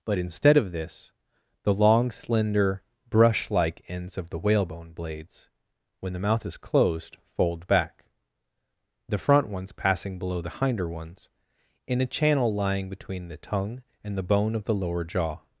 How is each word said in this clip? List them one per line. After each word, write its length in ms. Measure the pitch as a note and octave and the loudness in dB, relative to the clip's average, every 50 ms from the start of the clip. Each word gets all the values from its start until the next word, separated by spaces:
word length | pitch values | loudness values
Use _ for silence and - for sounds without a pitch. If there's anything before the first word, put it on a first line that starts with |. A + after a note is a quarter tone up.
| _ | _
But 120 | - G#2 | -2 -2
instead 400 | F#2 F2+ F2 - - - C#3+ D3+ | -2 -2 -4 -6 4 4 6 6
of 140 | D3 A2 F#2+ | 6 4 2
this, 400 | F2 E2 D#2+ E2 - - - - _ _ _ _ _ _ _ _ _ _ _ | -6 -6 -8 -8 -10 -16 -18 -20 _ _ _ _ _ _ _ _ _ _ _
the 100 | G#2 G2 | 0 2
long, 380 | G2 G#2+ G#2 A2 A#2 B2 B2 | 6 6 6 6 4 2 -2
slender, 720 | - - - - A#2 A2 G#2+ G#2+ G#2 G#2 G2+ G2 F#2+ F#2 _ _ _ _ _ _ | -4 -8 -4 0 0 0 0 2 2 2 2 2 0 -4 _ _ _ _ _ _
brush 420 | - A2 A2+ A#2 G#2+ - - - | 4 6 6 6 4 0 -4 0
like 320 | G#2+ F#2 E2+ E2 - - _ | 0 2 2 0 -2 -6 _
ends 300 | - F#2 F2+ F2+ - - | -8 -8 -6 -6 -6 -8
of 120 | G2 F2 - | -8 -8 -6
the 100 | - F2 | -8 -2
whalebone 540 | F2+ G#2 G#2+ G#2 F#2+ E2 E2+ E2 E2 E2 D#2+ | 0 2 2 2 2 -2 -6 -12 -12 -14 -10
blades, 560 | - E2+ D#2+ D#2 D#2 D#2+ _ - - - _ _ _ _ _ _ _ _ _ _ _ | -10 -8 -8 -8 -8 -10 _ -20 -20 -20 _ _ _ _ _ _ _ _ _ _ _
when 140 | - F#2 F2+ | -6 -6 -4
the 60 | F2+ | -2
mouth 260 | F#2+ G#2 A2 A2+ - | 0 0 0 0 -2
is 120 | F#2+ - | -8 -10
closed, 600 | - - - - C#3+ A#2 F2+ E2 E2 - - - _ _ | -10 -10 0 2 4 4 4 2 -2 -8 -12 -20 _ _
fold 440 | _ _ - F#2 E2+ E2+ E2 F2 | _ _ 0 0 0 0 -6 0
back, 380 | - G2+ F2+ D#2+ D#2 _ _ _ _ _ _ _ _ _ _ _ _ _ _ _ _ _ _ _ _ _ _ _ | 2 2 2 2 0 _ _ _ _ _ _ _ _ _ _ _ _ _ _ _ _ _ _ _ _ _ _ _
the 120 | - A2 G2 | -4 -4 -2
front 300 | - - C#3+ C#3+ - - | 4 4 4 4 4 0
ones 220 | G2+ F#2 F#2 - | -6 -8 -8 -8
passing 460 | - - - G2 F#2+ - - G2+ F#2+ | -12 -2 0 0 0 0 -2 -8 -6
below 240 | F2 F#2 F2+ F2+ F2 | -4 -4 -4 -4 -4
the 240 | E2+ E2 - - C3+ | -4 -6 -4 -2 -2
hinder 220 | C3+ A#2+ G2+ F2+ | 0 0 -2 -2
ones 420 | E2 E2 E2 D#2+ E2 F2+ _ - _ _ _ _ _ _ _ _ _ _ _ _ | -4 -4 -8 -10 -12 -14 _ -20 _ _ _ _ _ _ _ _ _ _ _ _
in 160 | - B2 B2 | -4 -2 -2
a 40 | C3 | 0
channel 480 | B2+ - - D3+ D3+ D3+ C#3 B2 A2+ G#2 | -2 -2 0 2 2 2 2 0 0 0
lying 360 | G2+ G2+ G2 G2 G2 F#2+ F#2 | 0 0 0 0 -2 -4 -6
between 380 | F#2+ - - - F#2+ F#2 F2+ | -10 -12 -8 -8 -8 -8 -8
the 100 | E2+ E2 | -10 -12
tongue 460 | - - - G#2+ G2 G2 G#2 A#2+ B2+ - _ _ _ - | -14 -6 -4 -2 -2 -2 -2 -6 -10 -14 _ _ _ -8
and 140 | G#2+ G2+ | -4 -4
the 60 | G2 F#2 | -4 2
bone 320 | F2+ G#2 G2+ G#2 A2 A2+ | 2 2 2 4 2 -2
of 80 | A2 G2 | -2 -2
the 120 | - G#2+ | -2 -2
lower 280 | G2+ F#2+ E2+ E2+ F2 E2+ | 0 0 -2 -2 -4 -4
jaw. 380 | E2 - F#2+ E2 D#2+ D2+ - _ _ _ _ | -2 -2 -2 -2 -2 -4 -8 _ _ _ _